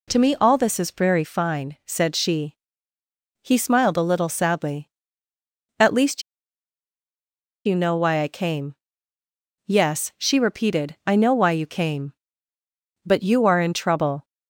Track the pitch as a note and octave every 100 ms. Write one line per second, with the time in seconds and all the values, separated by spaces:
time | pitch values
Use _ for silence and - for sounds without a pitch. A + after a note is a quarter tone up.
0 | _ A#3+ C4 C#4+ A3 C4+ A3+ - F3 -
1 | F#3 F3 D#3 - E3+ D3+ C#3 D3+ - -
2 | E3 D3+ - D#3+ D3+ _ _ _ _ _
3 | _ _ _ _ - B3+ - B3 B3 E3+
4 | E3+ F3 E3 - E3+ E3+ D3+ C#3+ D3 _
5 | _ _ _ _ _ _ _ _ G#3+ A#3
6 | C#4 - - _ _ _ _ _ _ _
7 | _ _ _ _ _ _ G#3 F3+ F3 E3+
8 | E3+ D#3 D3+ - F3 D3+ C#3+ - _ _
9 | _ _ _ _ _ _ - G3+ D#3+ D#3
10 | - _ - C#4 A3+ - A3 E3+ D3 -
11 | - G3+ A3+ C4 F3+ E3 D#3 - D#3+ D3
12 | C#3 _ _ _ _ _ _ _ _ _
13 | F3+ F#3+ F#3+ B3 A3 F3 E3+ E3+ - E3
14 | D3+ C#3+ _ _